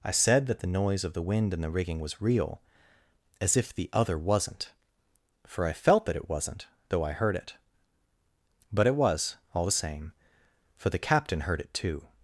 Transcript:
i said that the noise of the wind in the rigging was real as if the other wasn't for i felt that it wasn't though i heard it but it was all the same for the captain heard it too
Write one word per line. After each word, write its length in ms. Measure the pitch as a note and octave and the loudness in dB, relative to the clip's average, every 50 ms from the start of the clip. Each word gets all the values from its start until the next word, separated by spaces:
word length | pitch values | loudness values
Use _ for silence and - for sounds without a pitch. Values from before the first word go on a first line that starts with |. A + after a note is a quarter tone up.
| - | -4
i 80 | - | -2
said 360 | - - - A2+ A#2+ C#3 C#3 | 2 2 6 6 6 6 4
that 120 | B2 A2 - | 2 -4 -2
the 80 | - | -2
noise 360 | F2+ F2+ F#2+ G2+ G2+ G2 F#2 - | -2 0 0 2 2 0 0 -2
of 100 | E2+ D#2+ | -4 -4
the 80 | E2+ | -4
wind 320 | E2+ F2+ G#2 A2 A2 G2+ F2+ | -2 0 0 2 2 0 0
in 80 | D#2+ | -2
the 80 | D#2+ D#2 | -4 -2
rigging 300 | E2 F#2 F2+ F2 E2 D#2+ | -2 -2 -2 -2 -4 -6
was 220 | D#2 D2 - - | -6 -8 -8 -2
real 400 | G2+ A2+ B2 A2+ D2+ - - - _ _ _ _ _ _ _ _ _ _ _ _ _ _ _ _ | 0 2 2 2 0 -2 -6 -12 _ _ _ _ _ _ _ _ _ _ _ _ _ _ _ _
as 180 | G2 F#2+ - | 0 2 2
if 160 | B2+ A2+ - - | 2 0 -2 -6
the 160 | - F2+ - - | -8 -8 -2 0
other 240 | G#2 A2+ - F2 | 0 0 0 -2
wasn't 540 | D#2 D#2+ F#2+ G#2 G2+ - - F#2+ - - - _ _ _ _ _ _ _ _ _ _ _ _ _ _ _ | -2 0 0 2 0 0 -4 -8 -10 -12 -12 _ _ _ _ _ _ _ _ _ _ _ _ _ _ _
for 200 | - - - F2 | -12 -4 -2 -2
i 80 | E2 D#2 | -2 -2
felt 340 | - - D#3+ G3 A3 - | 2 4 4 4 6 4
that 100 | - D#2 | -2 -4
it 140 | - - - | -4 -4 -4
wasn't 380 | D#2 D2+ - - D#2 - - - _ _ _ _ | -4 -4 -4 -6 -8 -12 -16 -20 _ _ _ _
though 140 | F#2 F2 D#2 | -2 0 0
i 80 | D2+ | -2
heard 240 | D2+ - A2 G#2+ F#2+ | -2 -2 -2 -2 -2
it 200 | F2 - - - _ _ _ _ _ _ _ _ _ _ _ _ _ _ _ _ _ _ _ _ _ _ _ | -2 -8 -12 -20 _ _ _ _ _ _ _ _ _ _ _ _ _ _ _ _ _ _ _ _ _ _ _
but 160 | G#2 G2+ G#2 | 2 4 4
it 80 | B2 C3+ | 4 4
was 420 | D3 C#3+ G#2+ D#2+ D2 - - - - _ _ - | 4 4 4 2 2 -2 -6 -6 -12 _ _ -2
all 120 | F2+ F2 | -2 0
the 60 | G2 | 0
same 420 | - - - D#2 D2+ D2+ D#2 E2+ - _ _ _ _ _ _ _ _ _ _ _ _ | 0 -2 -2 -4 -8 -8 -10 -12 -14 _ _ _ _ _ _ _ _ _ _ _ _
for 140 | _ - G2+ | _ -4 -2
the 80 | - | -2
captain 440 | - - - D#3 D3+ C#3+ - - D#2+ | -2 0 2 2 2 2 0 -4 -4
heard 180 | D2+ F2 E2+ - | -2 -2 -4 -4
it 140 | - - - | -4 -8 -8
too 360 | - - F2+ D#2 C#2 - - _ _ | -4 -4 -4 -4 -4 -10 -16 _ _